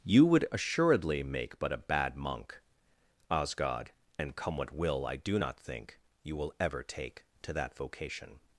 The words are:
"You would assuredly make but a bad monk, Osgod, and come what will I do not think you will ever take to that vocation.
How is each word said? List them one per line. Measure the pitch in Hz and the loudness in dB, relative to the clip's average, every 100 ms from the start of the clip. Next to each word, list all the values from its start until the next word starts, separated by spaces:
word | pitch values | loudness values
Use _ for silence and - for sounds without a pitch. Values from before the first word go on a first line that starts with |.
"You | 90 110 | 8 8
would | 165 165 - | 10 8 4
assuredly | 107 - - 165 120 80 73 | -2 -2 2 4 4 4 -2
make | 67 67 60 - | -2 -4 -6 -4
but | 71 | -4
a | 64 | -4
bad | - 76 67 | 0 0 0
monk, | 65 69 62 52 - _ _ _ _ _ _ _ | -4 -6 -6 -10 -20 _ _ _ _ _ _ _
Osgod, | 80 73 - 69 60 - _ _ - | 0 0 -2 -2 -4 -8 _ _ -8
and | 73 | -8
come | - - 76 | -6 -6 -4
what | 65 | -6
will | 73 82 67 | -2 -2 0
I | 65 | -2
do | 67 98 104 | -6 -2 0
not | 76 - | 0 -4
think | - 62 - - _ _ | -10 -10 -10 -20 _ _
you | 73 76 | -8 -4
will | 73 - | -6 -2
ever | 85 69 | -2 -2
take | - - 64 - _ _ | -8 -8 -10 -12 _ _
to | - | -6
that | 76 65 | -4 -6
vocation. | - - - 78 - - - _ | -6 -10 -8 -8 -8 -12 -20 _